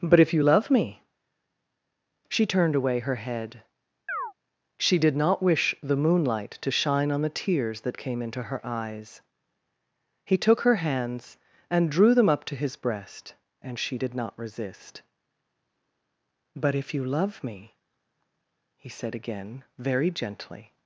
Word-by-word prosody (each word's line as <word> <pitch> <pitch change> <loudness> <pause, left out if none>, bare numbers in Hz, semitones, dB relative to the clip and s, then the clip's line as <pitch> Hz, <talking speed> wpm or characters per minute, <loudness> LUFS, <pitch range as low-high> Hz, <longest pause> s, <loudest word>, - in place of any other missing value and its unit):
"But 170 0 +7
if 165 - +7
you 155 - +4
love 150 - +5
me?" 265 - +2 1.3
She 220 - +3
turned 175 -5 +2
away 130 -3 +1
her 130 +1 -3
head. 115 -1 -8 1.1
She 180 - +3
did 155 -2 +4
not 170 +7 +2
wish 180 -4 +3
the 140 -1 0
moonlight 145 -9 +1
to 135 - -2
shine 140 +1 +2
on 145 +1 -1
the 155 - -1
tears 120 - -2
that 125 - -5
came 120 -2 -5
into 120 +2 -6
her 105 - -6
eyes. 110 -2 -8 1.0
He 190 - +2
took 225 +4 +4
her 245 -1 +5
hands 125 -7 -4 0.3
and 175 -2 +2
drew 205 +10 +7
them 240 -4 +6
up 150 - +1
to 145 - -6
his 140 0 -4
breast, 105 - -7 0.3
and 125 -2 -9
she 125 - -3
did 125 0 -4
not 120 -3 -6
resist." 110 -3 -10 1.6
But 140 -1 0
if 140 +2 -4
you 140 -3 -2
love 165 +10 -2
me?" 110 -3 -10 1.0
he - - -16
said 115 0 -8
again, 115 +2 -9 0.2
very 135 +6 0
gently. 120 - -9
135 Hz, 150 wpm, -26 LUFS, 120-160 Hz, 1.6 s, But